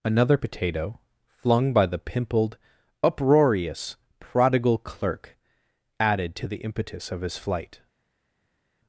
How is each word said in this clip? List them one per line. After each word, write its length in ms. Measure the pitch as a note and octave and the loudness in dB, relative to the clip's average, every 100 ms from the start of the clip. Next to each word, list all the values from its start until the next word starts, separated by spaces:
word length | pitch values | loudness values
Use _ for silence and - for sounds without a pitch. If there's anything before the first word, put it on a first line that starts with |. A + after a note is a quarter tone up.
Another 340 | A2+ A2 B2 | 2 2 4
potato, 640 | C#3+ - - F2+ D#2+ E2+ A2+ _ _ _ | 2 0 -4 -4 -2 -6 -10 _ _ _
flung 460 | _ A#2+ A#2 C3+ | _ 2 2 4
by 120 | A2+ | 2
the 140 | F#2+ F2 | 2 -2
pimpled, 580 | - B2+ A#2+ A2+ A2 - _ _ _ _ | -4 -6 -2 0 0 -4 _ _ _ _
uproarious, 920 | D#3+ - C3+ D3+ C#3+ G2+ E2+ D2 - - _ _ | -2 0 4 4 4 2 -4 -8 -12 -14 _ _
prodigal 580 | - B2 B2+ B2+ A#2+ A2+ | -4 2 2 4 2 0
clerk, 580 | - - G2+ - - _ _ _ _ _ _ _ | -4 -6 -6 -6 -12 _ _ _ _ _ _ _
added 360 | A2 G2+ F2 | 0 0 -4
to 120 | - G2+ | -6 -8
the 100 | G2+ | -8
impetus 540 | A2 A2 G#2+ F#2 - | -8 -6 -8 -10 -10
of 100 | F2+ | -6
his 180 | F2+ - | -6 -6
flight. 420 | - F2+ - - _ _ _ _ _ _ _ _ _ _ | -4 -4 -6 -20 _ _ _ _ _ _ _ _ _ _